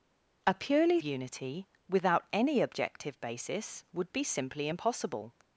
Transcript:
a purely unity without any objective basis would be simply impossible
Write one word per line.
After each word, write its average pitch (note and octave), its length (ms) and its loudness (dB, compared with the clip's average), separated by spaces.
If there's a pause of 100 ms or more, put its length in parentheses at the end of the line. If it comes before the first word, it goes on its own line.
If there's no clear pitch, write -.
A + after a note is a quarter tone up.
(440)
a F#3+ 120 4
purely E4 460 4
unity C3 640 -6 (220)
without F3+ 420 4
any B3 300 4
objective - 580 -2
basis B2 640 -6 (100)
would F3 200 -4
be C4+ 100 -2
simply C#3+ 460 -4
impossible D3 680 -4 (220)